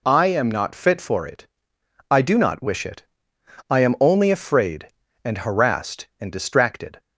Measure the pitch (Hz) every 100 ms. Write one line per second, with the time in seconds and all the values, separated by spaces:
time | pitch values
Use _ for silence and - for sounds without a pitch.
0 | 131 143 185 175 117 107 101 - 180 175
1 | - 104 73 - _ _ _ _ _ _
2 | _ 139 135 226 135 82 120 92 - -
3 | _ _ _ _ _ - _ 131 127 123
4 | 143 190 202 196 - 139 95 76 - _
5 | _ _ 120 101 113 101 123 87 - -
6 | - _ 98 90 - 131 120 - - -
7 | _